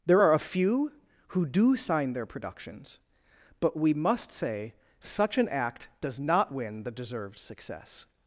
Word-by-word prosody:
There 180 +4 +8
are 155 -6 +8
a 155 - +5
few 230 - +1 0.4
who 180 -2 0
do 225 - +5
sign 155 - 0
their 120 -3 -4
productions, - - -12 0.6
but - - +1
we 155 0 +4
must 185 +10 0
say 110 +1 -4 0.3
such 210 +3 0
an 240 -3 +5
act 120 -4 -3
does 140 -2 -5
not 165 +2 +3
win 110 -5 -6
the 125 - -6
deserved 115 -4 -9
success. - - -9
155 Hz, 160 wpm, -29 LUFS, 120-200 Hz, 0.6 s, There